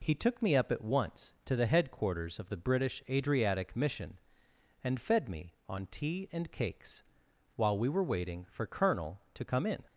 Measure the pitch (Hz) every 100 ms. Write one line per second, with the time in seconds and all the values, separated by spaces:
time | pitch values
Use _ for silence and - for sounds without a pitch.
0 | - 147 240 - 220 139 - 117 107 131
1 | 92 - - _ - 123 117 165 170 -
2 | 101 85 82 - 92 90 123 127 131 -
3 | - 135 135 139 107 95 92 117 143 -
4 | 80 - _ _ _ _ _ _ 127 127
5 | - 226 127 80 85 _ - 95 95 -
6 | 147 180 190 170 170 - 104 - - -
7 | _ _ _ _ _ - 107 104 120 175
8 | 170 95 87 87 90 - 110 - 190 110
9 | 78 95 _ - 120 127 196 - -